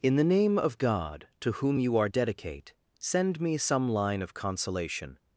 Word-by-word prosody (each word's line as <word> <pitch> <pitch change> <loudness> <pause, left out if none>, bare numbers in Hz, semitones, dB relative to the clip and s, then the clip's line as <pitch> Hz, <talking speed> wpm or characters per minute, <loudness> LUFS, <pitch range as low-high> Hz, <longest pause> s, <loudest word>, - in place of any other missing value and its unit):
In 130 0 +4
the 150 - +5
name 200 +5 +5
of 115 - 0
God, 85 - -2
to - - 0
whom 140 0 0
you 125 -3 +2
are 105 -1 +3
dedicate, 105 - -4 0.2
send 180 -1 0
me 165 -2 0
some 130 -4 +2
line 100 -2 0
of 90 - -8
consolation. 90 -8 -4
120 Hz, 180 wpm, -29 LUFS, 95-150 Hz, 0.2 s, the